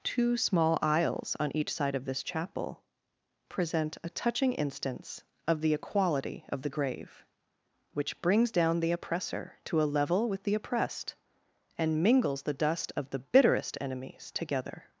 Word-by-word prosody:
Two 240 -1 +2
small 165 -8 +3
aisles 155 +2 +1
on 150 -1 0
each 155 -1 0
side 140 -3 0
of 135 -1 -3
this 130 +1 -2
chapel 165 +1 -5 0.7
present 160 -3 -1
a 170 - -5
touching 240 +7 +1
instance 140 - -4 0.2
of 165 -2 +2
the 155 -1 +3
equality 165 -3 -1
of 140 -2 -4
the 145 - -2
grave, 140 -3 -4 0.7
which 145 0 -3
brings 215 +7 +4
down 170 -3 +3
the 165 0 +1
oppressor 170 +1 -3
to 160 -3 +2
a 150 -1 +2
level 170 +10 +2
with 195 -3 -3
the 205 +1 +1
oppressed 235 +3 -2 0.6
and 160 -1 +1
mingles 195 - +4
the 150 - -1
dust 155 +4 0
of 135 - -4
the 135 - -3
bitterest 235 - +5
enemies 130 -1 -7
together. - - -4
160 Hz, 155 wpm, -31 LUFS, 145-190 Hz, 0.7 s, bitterest